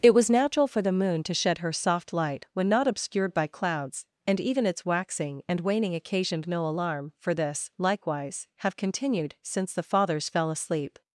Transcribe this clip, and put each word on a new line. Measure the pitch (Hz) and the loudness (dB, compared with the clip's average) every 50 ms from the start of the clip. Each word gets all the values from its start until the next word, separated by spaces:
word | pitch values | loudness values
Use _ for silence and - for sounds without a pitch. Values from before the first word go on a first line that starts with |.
| - | 10
It | 240 202 | 10 8
was | 240 214 - | 8 6 6
natural | 233 240 277 294 - 302 285 | 4 4 4 2 4 2 2
for | 262 - 220 | 2 2 0
the | 185 196 | 0 2
moon | 185 185 190 190 170 160 156 | 2 2 2 2 0 0 -2
to | - 170 | -2 -4
shed | - - 185 170 170 | 0 0 0 0 0
her | 170 165 | -2 -4
soft | 160 - - 190 175 175 - - - | -4 0 0 0 0 0 -2 -4 -2
light | 170 160 151 139 135 - _ _ | -2 -2 -2 -4 -6 -10 _ _
when | 185 185 196 | -2 2 2
not | 208 240 277 | 2 4 2
obscured | 269 208 - - - - 196 190 185 - | 0 0 -2 -8 -4 -2 -2 -2 0 0
by | 165 156 | -2 -2
clouds, | 147 - - 202 180 165 151 139 135 - - - _ _ _ _ | -2 -4 -4 -4 -2 -2 -4 -6 -8 -10 -14 -16 _ _ _ _
and | - 196 196 | 0 0 0
even | - 240 262 262 233 | 0 0 0 2 2
its | 196 175 - - | 0 -2 -2 -2
waxing | 180 170 175 185 - - - 160 143 139 139 - - | -2 -2 -2 -2 -6 -6 -6 -6 -6 -6 -10 -4 -2
and | 175 170 | -2 0
waning | 165 196 202 220 226 185 165 | 0 0 0 2 0 0 -2
occasioned | 165 _ - 202 185 185 - 180 160 156 | -6 _ -2 -2 -2 0 0 -2 -4 -4
no | 175 175 170 165 | -4 -2 -2 -2
alarm, | 156 156 175 175 175 156 143 139 151 _ _ | -2 -2 -2 -2 -2 -4 -4 -6 -10 _ _
for | - 180 170 | -4 -2 0
this, | 160 156 147 147 - - - _ - | 0 0 -2 -2 -6 -10 -10 _ -2
likewise, | 180 185 208 - _ 170 151 147 143 139 - - - _ _ | 0 0 0 0 _ -4 -4 -4 -6 -8 -8 -12 -14 _ _
have | _ - 196 - | _ -4 -4 -2
continued | - 202 190 185 - 262 277 247 180 151 143 - _ | -2 -4 -2 -2 -2 -2 0 0 0 -2 -4 -8 _
"since | _ - - 196 190 - | _ -6 -4 -4 -4 -2
the | - - | -4 -6
fathers | 165 - - 196 202 175 160 151 - - | -4 0 2 2 2 2 0 -2 -2 -2
fell | - 175 160 160 | -2 0 0 0
asleep." | 160 - - - 175 156 143 - _ - _ _ _ | -2 -6 -4 -2 -2 -2 -2 -6 _ -18 _ _ _